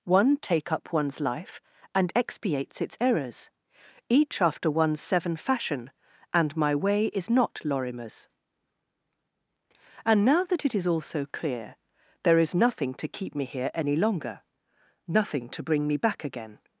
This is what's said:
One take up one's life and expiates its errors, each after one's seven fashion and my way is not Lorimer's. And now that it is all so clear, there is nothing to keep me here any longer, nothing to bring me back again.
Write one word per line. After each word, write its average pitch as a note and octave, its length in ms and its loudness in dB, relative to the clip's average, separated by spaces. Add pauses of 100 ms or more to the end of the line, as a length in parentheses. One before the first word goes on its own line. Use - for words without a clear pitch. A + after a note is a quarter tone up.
One G#3+ 340 4
take - 340 -2
up - 200 -4
one's C#3+ 280 0
life C#3 420 -6 (320)
and F#3 220 2
expiates E3 680 -2
its - 180 -6
errors, E3+ 500 -2 (600)
each D4 320 2
after E3+ 280 2
one's D3+ 320 0
seven E3+ 340 -2
fashion D3 560 -4 (420)
and D#3 220 2
my D3+ 200 2
way G3+ 320 0
is - 220 -4
not A#3+ 340 2
Lorimer's. B2+ 640 -4 (1800)
And G#3 200 6
now D#4 200 4
that F4+ 200 -2
it C4+ 80 0
is F3+ 140 0
all E3 140 2
so D3 240 -4
clear, B2 500 -6 (480)
there E3 160 6
is E3 160 2
nothing D3+ 400 0
to - 120 -6
keep - 280 -10
me C#3+ 100 -2
here C3 280 -4
any C#3+ 220 -2
longer, D#3+ 460 -2 (680)
nothing D#3+ 420 -2
to - 140 -10
bring D3 240 0
me D3 100 0
back G#3 260 -2
again. A2+ 360 -10 (220)